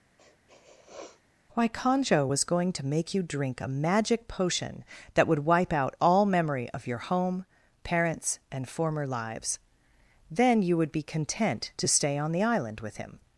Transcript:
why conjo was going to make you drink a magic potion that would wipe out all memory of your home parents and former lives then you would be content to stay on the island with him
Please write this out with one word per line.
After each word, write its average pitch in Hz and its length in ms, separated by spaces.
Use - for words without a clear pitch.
why 233 120
conjo 233 640
was 135 180
going 175 300
to 135 120
make 151 280
you 190 80
drink 139 400
a - 60
magic 180 600
potion - 560
that 156 120
would 147 200
wipe 175 260
out 139 260
all 185 280
memory 156 440
of - 160
your 120 120
home 185 480
parents 170 540
and 131 160
former 156 380
lives 113 520
then 226 320
you 175 140
would 160 160
be 156 100
content 156 760
to - 100
stay 143 300
on 151 140
the 175 120
island 131 360
with 107 180
him 107 240